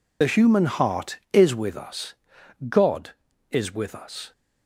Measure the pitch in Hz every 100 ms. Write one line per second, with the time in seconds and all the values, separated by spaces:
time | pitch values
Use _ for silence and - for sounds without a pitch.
0 | _ _ 143 - 226 214 165 - 120 90
1 | - - _ 208 175 117 107 85 - -
2 | - _ _ _ - _ 127 202 190 82
3 | - _ _ _ _ 135 98 101 104 -
4 | - - - _ _ _